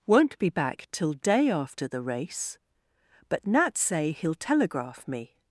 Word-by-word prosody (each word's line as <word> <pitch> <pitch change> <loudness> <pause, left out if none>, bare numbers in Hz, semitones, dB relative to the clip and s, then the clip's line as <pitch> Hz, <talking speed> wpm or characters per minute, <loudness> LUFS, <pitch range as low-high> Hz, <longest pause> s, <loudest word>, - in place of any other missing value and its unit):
Won't 260 +7 +6
be 190 - +2
back 145 -5 -3
till 160 -5 -1
day 210 - +3
after 140 - -3
the 130 -1 -6
race, 125 +6 -5 0.7
but - - -2
Nat 300 +12 +4
say 155 -5 +2
he'll 160 +1 -2
telegraph 160 - -1
me. 120 -4 -8
160 Hz, 155 wpm, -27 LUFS, 135-215 Hz, 0.7 s, Won't